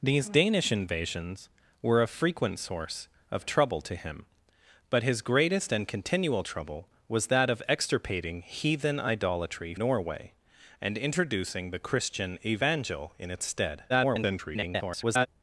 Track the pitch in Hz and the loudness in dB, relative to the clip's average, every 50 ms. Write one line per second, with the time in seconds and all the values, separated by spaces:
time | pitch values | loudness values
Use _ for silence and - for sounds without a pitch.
0 | - 131 139 143 135 107 104 143 175 220 220 185 - - 117 104 95 87 87 82 | 4 4 4 4 2 6 6 6 6 6 4 2 2 2 2 0 0 0 -2 -2
1 | 82 - - 87 85 87 95 - - - _ _ _ _ _ _ - 117 117 117 | -2 -4 -4 -6 -6 -6 -8 -10 -12 -20 _ _ _ _ _ _ 2 4 6 6
2 | 117 - - - 160 175 170 - 131 101 92 - - - 95 82 80 - - - | 4 4 2 0 0 0 2 0 -2 -2 -2 -4 -6 -6 -6 -6 -6 -6 -8 -12
3 | - _ _ _ _ _ - - - - - - 147 127 92 76 - - 95 85 | -12 _ _ _ _ _ -6 -6 -4 0 2 2 2 4 0 -4 -4 -6 -8 -6
4 | - 82 76 - - _ _ _ _ _ _ _ _ - - - _ _ - 120 | -6 -10 -10 -10 -14 _ _ _ _ _ _ _ _ -20 -20 -20 _ _ 0 2
5 | 117 135 123 113 - - 120 139 156 170 190 196 - - 117 104 101 - - 101 | 4 2 0 0 0 2 4 4 4 4 2 0 0 0 0 0 0 -2 -6 -6
6 | - - - 185 185 156 123 98 87 - - 87 80 80 76 78 87 _ _ _ | -2 0 0 2 2 2 0 0 -2 -4 -6 -6 -6 -6 -8 -10 -10 _ _ _
7 | _ - 110 113 - - 131 131 131 127 120 110 - - 143 - - - 139 131 | _ -2 0 0 2 4 4 4 4 4 0 -2 0 0 0 0 2 0 0 0
8 | - - 101 90 85 82 85 87 - - - - - 151 156 143 143 147 143 143 | 0 -2 -4 -2 -2 -4 -8 -8 -10 -10 -8 -2 0 0 0 2 0 -2 -2 0
9 | - - 113 107 101 92 90 87 85 - - - 85 82 85 92 110 127 131 107 | 0 -2 0 2 2 0 0 0 -2 -4 -6 -8 -8 -8 -4 -2 0 2 2 0
10 | 85 82 76 - - - _ _ _ _ _ - - - - _ 98 101 104 110 | 0 -2 -6 -6 -10 -16 _ _ _ _ _ -20 -20 -20 -12 _ -4 -4 -2 -2
11 | 127 147 147 180 180 143 117 95 90 - - 95 90 90 87 90 - - - 127 | -2 0 0 0 0 0 0 -2 -2 -2 -4 -6 -6 -6 -8 -8 -4 -2 -2 0
12 | - - - - 98 90 87 - - 110 110 101 131 147 165 151 117 - 87 71 | 0 -2 -4 -4 -4 -4 -6 -4 -2 -2 0 2 2 0 0 0 -2 -4 -6 -6
13 | 73 - - - 92 87 90 - - - - - 101 80 73 - - _ 127 127 | -6 -12 -12 -12 -8 -8 -6 -6 -6 -6 -2 -2 -2 -2 -2 -8 -4 _ 2 4
14 | 127 135 120 - 110 101 98 92 - - 78 - 101 87 87 101 101 92 87 - | 4 4 2 2 2 0 0 -2 -4 -6 -4 -4 -4 -2 -2 -4 -4 -4 -6 -2
15 | - 117 110 123 127 - _ _ | -2 2 2 2 2 2 _ _